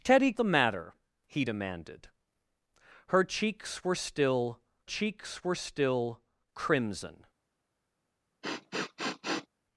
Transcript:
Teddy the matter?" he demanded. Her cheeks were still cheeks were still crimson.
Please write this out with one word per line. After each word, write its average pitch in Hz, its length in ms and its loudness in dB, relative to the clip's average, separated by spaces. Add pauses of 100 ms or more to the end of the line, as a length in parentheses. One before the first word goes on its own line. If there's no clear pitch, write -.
Teddy 262 300 6
the 220 180 0
matter?" 107 440 2 (320)
he 143 180 -2
demanded. 95 640 -6 (1000)
Her 185 160 6
cheeks - 580 -4
were 180 140 0
still 127 640 0 (220)
cheeks - 580 -6
were 180 140 -2
still 123 640 -2 (320)
crimson. 107 720 -2 (2500)